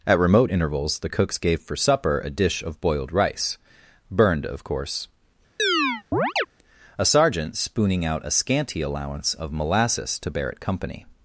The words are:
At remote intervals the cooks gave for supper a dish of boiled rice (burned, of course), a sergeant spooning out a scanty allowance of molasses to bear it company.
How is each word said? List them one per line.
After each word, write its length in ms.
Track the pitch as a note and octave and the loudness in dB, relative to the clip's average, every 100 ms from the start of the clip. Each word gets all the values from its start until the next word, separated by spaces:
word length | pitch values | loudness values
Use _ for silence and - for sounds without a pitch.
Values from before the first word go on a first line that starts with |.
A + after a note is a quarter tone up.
| - | 4
At 100 | F2+ | 4
remote 320 | F2+ G#2 B2+ | 6 6 6
intervals 500 | F#2 D#2+ D2 D2+ - | 2 0 0 -2 -4
the 100 | D#2+ | -4
cooks 280 | - G2 - | 0 0 0
gave 240 | F2+ E2 | 0 0
for 140 | - | -2
supper 440 | - - C3+ D#2+ C#2+ | -2 2 2 2 0
a 120 | D2 | -2
dish 320 | C#2+ F#2 - | 0 0 0
of 180 | E2+ D2+ | -8 -2
boiled 300 | F2 D2 C2+ | 0 0 0
rice 460 | F2+ F#2+ - - - _ - - _ _ | 2 2 0 -8 -8 _ -20 -20 _ _
(burned, 380 | F#2+ G#2 D#2+ - | 4 4 4 -2
of 160 | - | -8
course), 440 | - C#2 C#2 - - _ _ _ _ - G4+ E4+ C#4+ A#3 _ - - - - _ _ _ - - | -6 -6 -4 -8 -12 _ _ _ _ -4 0 0 0 -4 _ -2 -2 -2 -8 _ _ _ -10 -2
a 80 | F#2+ | 2
sergeant 500 | D3 D#3+ F2 D#2 - | 4 4 0 -6 -8
spooning 480 | - - G2+ F#2 | -6 0 2 2
out 220 | E2 D#2 D2 | 0 -2 -2
a 40 | |
scanty 520 | - - C3+ C#3+ - | -4 0 -2 -2 -4
allowance 500 | C#2+ C#2+ C#2+ C#2+ - | -4 -4 -6 -6 -6
of 200 | - D#2+ | -6 -4
molasses 680 | D2+ D2+ G2+ A#2 - - - | -2 2 2 2 -2 -6 -6
to 120 | - | -6
bear 200 | D2+ C2+ | -4 -4
it 100 | - | -4
company. 460 | - F#2 C#2+ C#2+ - - | -4 -4 -6 -10 -18 -20